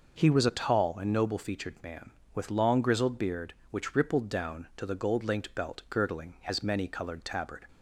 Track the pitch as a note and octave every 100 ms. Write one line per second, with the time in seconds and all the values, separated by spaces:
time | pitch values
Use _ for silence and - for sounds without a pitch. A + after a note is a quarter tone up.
0 | - - D#3+ C#3 A#2+ - - A2+ F2 F2+
1 | G2+ A2 A2 G#2+ - F#2 F2 - E2+ D#2+
2 | - - - - - G#2 A2+ B2 A#2+ A2
3 | B2+ A#2 G2 F2 F2 - - G#2 - C3+
4 | D3 D3 A2 G2 E2 D#2+ E2+ - G2 G2
5 | G#2 A2+ G#2+ G#2+ - - D#2+ - - A2
6 | G2+ D#2+ E2+ - - F#2+ G#2 G2+ F#2 -
7 | F2 E2 - F#2+ D#2+ D#2 - -